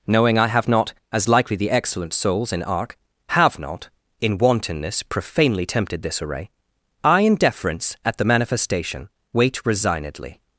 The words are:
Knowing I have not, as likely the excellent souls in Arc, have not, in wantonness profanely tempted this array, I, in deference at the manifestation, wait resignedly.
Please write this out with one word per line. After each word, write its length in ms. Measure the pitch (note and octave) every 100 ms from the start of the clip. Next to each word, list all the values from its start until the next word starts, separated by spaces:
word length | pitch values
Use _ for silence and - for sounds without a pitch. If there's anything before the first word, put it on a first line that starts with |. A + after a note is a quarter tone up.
| -
Knowing 300 | A2 A#2 A2+
I 100 | A2+
have 200 | A#2 A#2
not, 260 | A2+ - - _
as 160 | A2+ G#2
likely 280 | A#2+ B2
the 140 | G2+ G#2
excellent 440 | B2 - F#2 E2
souls 380 | - G2+ F#2 A#2+
in 120 | F2+
Arc, 340 | F2 F2+ A2+ - _ _ -
have 300 | E3+ D#3+ -
not, 300 | C#2+ E2+ - _ _ _
in 180 | A2 F#2+
wantonness 680 | B2 A#2+ - D#2+ D2+ -
profanely 640 | - G#2 - - D3 G2
tempted 380 | F2+ A#2 G2 E2+
this 200 | D#2+ -
array, 280 | D2+ C#2+ F#2+ _ _ _ _ _
I, 180 | D3 F3+
in 140 | A3 G#3
deference 600 | D3 - F2 D#2+ - -
at 140 | A2+ -
the 60 |
manifestation, 840 | G#2+ A#2 A#2+ A#2+ - F#2 - C#2 - _ _
wait 340 | A#2 B2+ - A#2
resignedly. 760 | G#2 G#2 E2 D2 - B1 - _